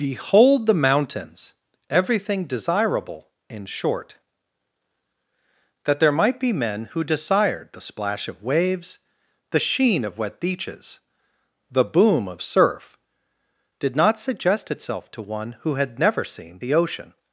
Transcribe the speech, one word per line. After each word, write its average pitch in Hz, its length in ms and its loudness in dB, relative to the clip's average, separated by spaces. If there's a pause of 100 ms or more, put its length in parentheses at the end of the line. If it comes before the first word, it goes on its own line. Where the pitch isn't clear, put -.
Behold 220 640 4
the 214 80 4
mountains. 135 800 0 (340)
Everything 190 580 0
desirable, 131 800 -2 (200)
in 101 200 -10
short. - 480 -4 (1700)
That 143 160 2
there 156 120 6
might 202 280 2
be 254 120 0
men 113 340 -2
who 160 180 -6
desired 151 680 0
the 104 100 -16
splash 104 460 -6
of 98 140 -12
waves, 170 560 -2 (540)
the 156 80 2
sheen 220 440 0
of 104 140 -6
wet 107 220 -6
beaches, - 600 -8 (680)
the 127 140 2
boom 156 440 4
of 90 140 -10
surf, - 560 0 (800)
did 123 180 -2
not 180 240 4
suggest 208 520 -2
itself - 400 -6
to - 100 -10
one 107 380 -8
who 151 160 -2
had 123 240 -4
never 170 260 2
seen 87 360 -14
the 123 140 -2
ocean. 160 400 -2 (200)